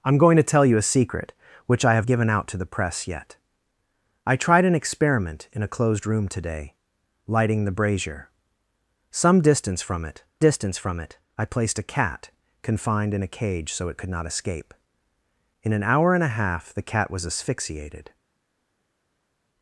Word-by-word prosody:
"I'm 135 +2 +4
going 170 +2 +8
to 155 - +8
tell 145 -2 +5
you 120 -4 +5
a 105 - +2
secret 125 -5 0 0.3
which 125 0 +2
I 115 - +7
have 110 -1 +1
given 120 -3 +2
out 105 -1 +1
to 100 - -7
the 95 - -6
press - - -4
yet. - - -11 0.9
I 130 - +3
tried 170 +7 +5
an 180 -2 +4
experiment 120 - -1
in 105 - -5
a - - -3
closed 110 -1 -1
room 110 -2 -1
today, 80 -6 -9 0.5
lighting 110 -1 +1
the 100 - -2
brazier. 95 -8 -3 0.8
Some 180 +2 +5
distance 130 - +3
from 85 -4 -6
it 80 - -14
distance 130 - +2
from 90 -4 -6
it 80 - -14 0.2
I 110 - -2
placed 115 -3 -2
a - - -6
cat - - -3 0.3
confined 105 -1 -2
in 100 - -3
a - - -5
cage 90 -7 -5
so 90 - -4
it - - -9
could 95 - -10
not 85 -2 -6
escape. - - -6 0.9
In 110 -1 -1
an 105 -1 -1
hour 155 - +4
and 175 -2 +3
a 125 -8 -1
half 90 -6 -3
the - - -7
cat - - -1
was 95 -3 -6
asphyxiated." 75 -3 -6
105 Hz, 175 wpm, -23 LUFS, 90-130 Hz, 0.9 s, going